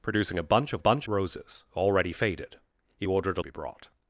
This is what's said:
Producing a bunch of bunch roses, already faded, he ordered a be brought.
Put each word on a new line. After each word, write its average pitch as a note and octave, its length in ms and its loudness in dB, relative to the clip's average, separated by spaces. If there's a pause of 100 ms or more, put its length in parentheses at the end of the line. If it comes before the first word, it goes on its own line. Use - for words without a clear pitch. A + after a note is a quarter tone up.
Producing G2+ 380 0
a E2+ 40 -4
bunch A#2 300 2
of - 100 -8
bunch B2 300 2
roses, - 580 -4 (120)
already F#2 380 2
faded, F2+ 420 -4 (400)
he - 100 -6
ordered F#2 340 0
a F2 40 -4
be E2 80 -8
brought. - 400 -12 (200)